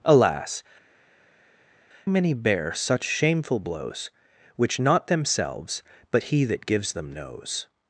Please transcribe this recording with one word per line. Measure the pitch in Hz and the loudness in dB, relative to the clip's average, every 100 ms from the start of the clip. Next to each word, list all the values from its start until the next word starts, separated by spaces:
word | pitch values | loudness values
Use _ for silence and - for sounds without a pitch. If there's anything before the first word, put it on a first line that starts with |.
Alas, | 160 143 101 73 - - _ - _ _ _ _ _ _ _ _ _ _ _ - - | 8 8 8 2 -8 -12 _ -20 _ _ _ _ _ _ _ _ _ _ _ -10 -2
many | 190 175 | 2 2
bear | 127 113 95 80 | 2 2 0 -2
such | - - 123 | -6 -2 -2
shameful | - - 151 165 147 120 | -2 0 2 0 -2 -4
blows, | 92 78 64 - - _ _ _ _ - | -4 -8 -8 -10 -14 _ _ _ _ -2
Which | 120 - | -2 2
not | 131 175 - | 2 2 2
themselves, | 165 147 - 73 62 82 - _ - _ | -2 0 -2 -4 -8 -10 -12 _ -20 _
but | 120 - | -2 0
he | 147 127 | 0 2
that | 98 | -2
gives | - 107 101 | 0 -2 -2
them | 92 73 | -8 -10
knows! | 71 67 58 - - - _ | -12 -14 -14 -10 -12 -12 _